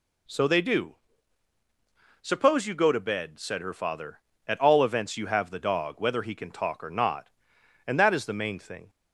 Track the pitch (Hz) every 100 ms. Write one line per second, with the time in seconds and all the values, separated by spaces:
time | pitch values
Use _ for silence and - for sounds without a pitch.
0 | _ _ _ - 139 170 190 190 82 _
1 | _ _ _ _ _ _ _ _ _ _
2 | _ _ - 180 269 302 202 175 165 123
3 | 98 101 80 78 - 98 92 87 85 80
4 | 76 - _ _ - 110 139 151 127 120
5 | 104 - 104 107 87 90 104 92 76 71
6 | 113 123 107 104 87 - 90 76 82 87
7 | 113 71 _ _ _ _ _ _ - 139
8 | 208 165 117 104 107 95 - 85 87 _
9 | _